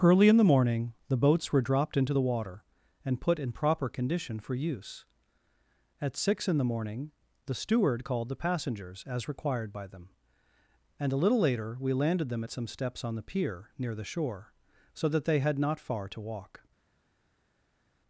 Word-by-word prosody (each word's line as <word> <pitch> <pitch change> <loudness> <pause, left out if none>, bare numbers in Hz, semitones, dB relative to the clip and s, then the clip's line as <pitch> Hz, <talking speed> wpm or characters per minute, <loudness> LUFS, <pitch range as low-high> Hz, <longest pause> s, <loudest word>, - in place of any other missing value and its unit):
Early 185 +4 +10
in 220 - +9
the 230 - +8
morning 120 - +5 0.2
the 130 -2 +1
boats 155 +3 +4
were 140 - +6
dropped 135 +5 +1
into 140 +1 +2
the 135 - +3
water, 110 -6 -2 0.4
and 130 -2 -1
put 170 0 +2
in 135 -5 -4
proper 150 +1 0
condition 125 -3 -3
for 125 +4 -5
use. 135 - -5 1.0
At 140 -3 -3
six 205 +1 0
in 175 -5 +3
the 125 -4 +1
morning 115 +6 -5 0.4
the 130 - -3
steward 150 - +1
called 120 -1 -3
the 135 - -4
passengers, 120 - -4
as 125 -3 -4
required 130 -7 -3
by 100 -1 -8
them, 95 -1 -18 0.9
and 140 -2 -1
a 135 - +1
little 210 - +4
later 120 - 0
we 135 0 0
landed 155 +1 +1
them 115 -2 -3
at 115 - -8
some 120 -3 -5
steps 125 +2 -6
on 115 -1 -4
the 110 - -6
pier, 110 - -4
near 120 -4 -4
the 110 - -7
shore, 115 - -5 0.4
so 160 - 0
that 155 -1 0
they 155 -2 +3
had 150 0 +1
not 150 +2 0
far 105 -9 -5
to 95 - -11
walk. 105 -4 -10
130 Hz, 185 wpm, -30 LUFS, 115-150 Hz, 1.0 s, Early